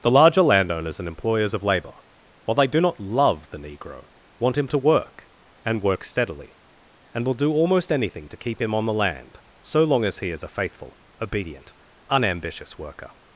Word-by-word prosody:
The 120 - +3
larger 160 +7 +8
landowners 85 - +3
and 90 - -7
employers 110 +5 -1
of 105 -3 -4
labour, 95 -5 0 0.5
while 110 - -1
they 140 - +5
do 150 +5 +1
not 175 -6 +1
love 100 - +1
the - - -11
Negro, 75 0 -15 0.3
want 125 +3 0
him 145 -2 0
to 145 - +1
work 150 +4 +1 0.3
and 110 -2 -2
work 95 -2 0
steadily, - - -4 0.6
and 115 +1 -3
will 130 0 0
do 145 +5 +1
almost 175 +3 +2
anything 105 - -2
to - - -15
keep 120 -2 -7
him 115 -3 -2
on 110 +1 0
the 110 - 0
land 85 - -2 0.2
so 155 0 +2
long 140 -7 +2
as 100 -3 -1
he 95 - -5
is 80 - -9
a - - -10
faithful, - - -7 0.2
obedient, 100 -8 -7 0.4
unambitious 95 - -1
worker. - - -14
110 Hz, 190 wpm, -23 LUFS, 90-140 Hz, 0.6 s, larger